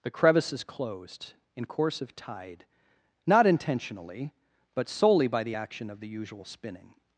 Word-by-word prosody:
The - - -6
crevice 165 -1 +5
is 135 -6 -7
closed, 100 -10 -10 0.2
in 120 - -8
course 155 +4 -2
of 130 - -10
tide, 90 -2 -14 0.6
not 220 +4 +8
intentionally, 130 - -1 0.4
but 125 - -3
solely 210 -10 +5
by 115 -2 -1
the 115 -1 -6
action 110 +1 -8
of 105 0 -16
the 105 - -12
usual 110 -2 -11
spinning. - - -15
120 Hz, 160 wpm, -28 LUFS, 110-155 Hz, 0.6 s, not